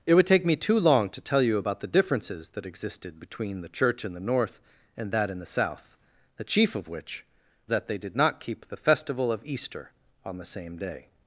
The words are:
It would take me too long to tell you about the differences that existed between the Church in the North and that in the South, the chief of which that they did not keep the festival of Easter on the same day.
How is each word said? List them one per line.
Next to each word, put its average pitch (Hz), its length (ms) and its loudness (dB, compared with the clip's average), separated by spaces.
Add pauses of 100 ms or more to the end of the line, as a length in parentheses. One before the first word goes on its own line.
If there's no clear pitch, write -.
It 165 100 6
would 175 120 8
take 190 180 6
me 165 100 4
too 220 240 2
long 135 300 6
to - 120 -10
tell 139 200 0
you 113 160 4
about 98 220 -2
the 104 80 -8
differences 104 640 -2
that 95 160 -10
existed 90 540 -10
between 98 420 -8
the 82 80 -12
Church 123 340 0
in 95 100 -6
the 87 60 -10
North 117 400 -2 (380)
and 104 140 -6
that 104 180 0
in 92 100 -8
the 90 60 -10
South, - 500 -4 (420)
the 110 60 -8
chief 208 320 2
of 98 120 -6
which - 380 -12 (420)
that 110 200 0
they 107 100 -4
did 92 180 -8
not 143 260 2
keep - 260 -8
the 101 100 -12
festival 131 540 2
of 110 140 -2
Easter 120 460 -8 (340)
on 92 120 -8
the 87 80 -10
same 87 320 -10
day. 85 300 -8 (200)